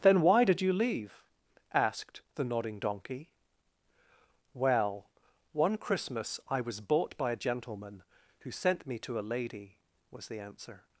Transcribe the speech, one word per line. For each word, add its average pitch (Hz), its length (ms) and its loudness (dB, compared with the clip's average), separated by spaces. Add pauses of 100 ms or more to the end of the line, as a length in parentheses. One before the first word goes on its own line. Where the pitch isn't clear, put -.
"Then 196 200 8
why 202 220 8
did 190 200 4
you 185 100 2
leave?" 185 480 -4 (540)
asked - 460 0 (120)
the 143 100 -4
Nodding 113 360 -4
Donkey. 113 500 -4 (1300)
"Well, 113 500 2 (460)
one 190 260 2
Christmas - 640 -4 (100)
I 135 100 0
was 117 220 -4
bought 151 360 0
by 127 140 0
a 117 140 -6
gentleman 104 580 -4 (360)
who 127 120 -10
sent 185 360 0
me 123 120 -4
to 117 200 -4
a 104 100 -6
lady," 113 480 -6 (320)
was 120 180 -14
the 110 120 -8
answer. 101 440 -14 (160)